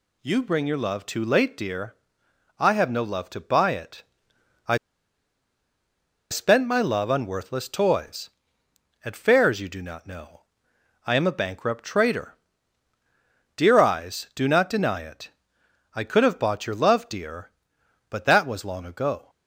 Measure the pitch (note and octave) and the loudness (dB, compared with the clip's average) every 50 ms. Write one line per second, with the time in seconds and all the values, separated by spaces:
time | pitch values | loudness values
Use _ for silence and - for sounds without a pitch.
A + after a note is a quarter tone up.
0 | _ _ _ _ _ C3 F#3 C4 B3+ G#3+ E3+ D#3 C#3+ C#3+ D3 C#3 A#2 G2 G2 G#2 | _ _ _ _ _ -2 -2 -2 0 0 -2 -2 0 -2 -2 -2 -2 -2 -4 -4
1 | - - - A#2 A2+ A2 C3+ D#3+ C4 C4 - - G#2+ F#2+ F#2 F#2 G2+ A2+ _ _ | -6 -6 -4 -4 0 2 2 2 2 0 -4 -8 -8 -6 -6 -8 -8 -10 _ _
2 | _ _ _ _ _ _ _ _ _ _ _ _ C#3 F#3 G#3+ G#3 F#3 B2 A#2+ A#2 | _ _ _ _ _ _ _ _ _ _ _ _ 0 2 2 2 0 0 0 -4
3 | A#2+ G#2+ G2+ F#2 F2+ - - G#2 - _ B2+ D3 F#3 F#3+ C3 E2+ E2 - - - | -4 -4 -6 -8 -8 -8 -12 -14 -4 _ 2 2 2 2 -2 -6 -8 -14 -20 -20
4 | _ _ _ _ _ _ _ _ _ _ _ _ _ - A#2 A#2 _ _ _ _ | _ _ _ _ _ _ _ _ _ _ _ _ _ -2 -2 -2 _ _ _ _
5 | _ _ _ _ _ _ _ _ _ _ _ _ _ _ _ _ _ _ _ _ | _ _ _ _ _ _ _ _ _ _ _ _ _ _ _ _ _ _ _ _
6 | _ _ _ _ _ _ - - _ - G3+ C4 C4 A#3+ B3 B3 A3+ D3+ A2 G#2 | _ _ _ _ _ _ -10 -2 _ 4 4 4 4 0 0 0 0 2 0 0
7 | G#2 A2 C3+ C#3 A#2+ F#2+ F#2 F#2+ - - B2+ C3 - - - - G3+ F#3+ D3+ F2+ | 2 0 0 -2 -2 -4 -6 -6 -6 -6 -8 -8 -8 -6 -2 0 2 2 2 2
8 | D2+ - - - - - _ _ _ _ _ _ _ _ _ _ _ _ _ _ | -2 -8 -14 -14 -14 -14 _ _ _ _ _ _ _ _ _ _ _ _ _ _
9 | - A#2+ - - - - A#3+ C4+ B3 D#3+ A2+ G2+ G2+ F#2 F#2 F#2+ F2+ F2+ E2 E2 | -12 -12 -12 -2 2 4 4 6 6 2 0 -2 -8 -10 -10 -10 -10 -10 -12 -14
10 | _ - F#2 E2+ D#2 - - - _ _ _ _ _ _ _ _ _ _ _ _ | _ -14 -14 -14 -14 -16 -20 -20 _ _ _ _ _ _ _ _ _ _ _ _
11 | _ - A#2+ C3+ E3 F#3 - - G2 F#2 F#2+ - - A#2 A#2 - _ - - G3+ | _ -2 0 2 0 0 -2 -2 -6 -6 -6 -6 -6 -6 -6 -6 _ -4 0 0
12 | A3 A#3+ G3 G#2+ C#2+ - _ _ _ _ _ _ _ _ _ _ _ _ _ _ | 2 2 0 -4 -8 -12 _ _ _ _ _ _ _ _ _ _ _ _ _ _
13 | _ _ _ _ _ _ _ _ _ _ _ - D3 G3+ B3 A#3 D3+ A2 F2+ E2 | _ _ _ _ _ _ _ _ _ _ _ 2 4 6 8 8 6 6 2 -2
14 | E2+ F#2 - - - _ _ - C3+ C3+ D3 E3+ F#3 F#3 A3+ G#3+ F#3 B2 F#2+ F2 | -6 -10 -12 -12 -14 _ _ -2 0 2 4 2 2 2 -2 -2 0 -2 -2 -4
15 | D#2+ D#2 C2+ _ - - _ _ _ _ _ _ _ _ _ _ _ _ _ A#2+ | -8 -12 -16 _ -20 -20 _ _ _ _ _ _ _ _ _ _ _ _ _ -8
16 | A2 - - G#3+ B3+ B3+ F#3 - B2 G#2+ G#2 - - A#2 G#2+ G#2 C#3 G3 A#3 A3+ | -8 2 2 4 4 4 0 0 -2 -2 -2 -2 -6 -8 -2 2 2 2 2 2
17 | - _ A#2+ F#2+ E2 D#2 D#2+ F2 - _ _ _ _ _ _ _ _ _ _ _ | 0 _ -10 -10 -8 -10 -12 -14 -16 _ _ _ _ _ _ _ _ _ _ _
18 | _ _ - G#2+ - C3+ D#3+ G#3 F3 C3+ A2 F#2+ - G2 F2+ F#2 F2 F2 F2 - | _ _ -10 -2 4 4 4 4 4 0 -8 -8 -8 -10 -10 -10 -10 -14 -8 -4
19 | C3 C#3+ A2+ E2 - _ _ _ _ | -4 -4 -4 -6 -10 _ _ _ _